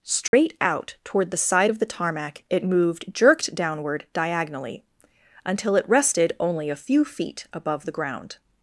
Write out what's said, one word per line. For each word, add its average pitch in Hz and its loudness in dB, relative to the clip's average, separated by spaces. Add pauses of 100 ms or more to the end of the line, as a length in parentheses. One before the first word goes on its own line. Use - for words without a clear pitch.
Straight - 2
out 165 -2
toward 190 -2
the 185 -2
side 190 2
of 220 -2
the 220 2
tarmac 156 -6
it 185 0
moved 175 0
jerked 247 6
downward 151 -4
diagonally, 156 -4 (600)
until 196 0
it 190 2
rested 170 2
only 160 -2
a 143 -4
few 285 2
feet - -8
above 151 -4
the 156 -6
ground. 135 -8 (260)